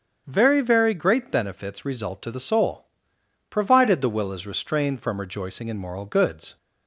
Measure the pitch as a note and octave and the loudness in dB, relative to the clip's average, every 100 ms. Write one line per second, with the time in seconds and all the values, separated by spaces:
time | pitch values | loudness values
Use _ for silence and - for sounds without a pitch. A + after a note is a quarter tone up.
0 | _ _ - D3 C4 C#4+ A#3+ A#3 A3+ F#3 | _ _ -4 2 4 4 4 4 4 2
1 | F3 B3 - C3+ G2+ F2+ G2 - C#3 B2+ | 2 0 0 -2 -2 -6 -8 -6 -8 -4
2 | G#2 F#2+ A#2+ B2 - A3+ C#3 D2+ _ _ | -6 -6 -8 -6 0 2 0 -2 _ _
3 | _ _ _ _ _ G#3 G3+ B3+ B3 E3 | _ _ _ _ _ -4 4 6 6 4
4 | B2+ G#2+ G2 F#2+ G2+ F#2+ - D3+ C#3+ C3+ | 2 0 -2 -4 -8 -8 -4 -2 -2 -2
5 | - G2+ F#2+ G#2 F#2+ - A2+ G#2+ F2+ F#2 | -4 -4 -6 -6 -6 -6 -6 -6 -6 -8
6 | G2+ G3 F3 D#2+ - - _ _ | -2 0 0 -2 -18 -20 _ _